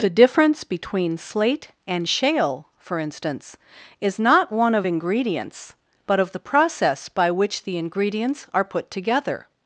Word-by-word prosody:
The 205 - +3
difference 300 - +6
between 175 -2 -3
slate 225 - -1 0.2
and 175 -3 -3
shale, 165 - +1
for 175 -2 -6
instance, 150 -2 -7 0.4
is 200 -2 -2
not 300 +12 +5
one 230 +1 +2
of 205 -3 +1
ingredients, 185 +8 -3 0.3
but 195 -1 +1
of 190 -1 +1
the 185 - -11
process 315 +3 +2
by 175 -3 +2
which 200 +4 -1
the 180 -3 -5
ingredients 205 - -3
are 190 +1 +2
put - - -6
together. 235 +9 -2
200 Hz, 150 wpm, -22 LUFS, 180-245 Hz, 0.4 s, difference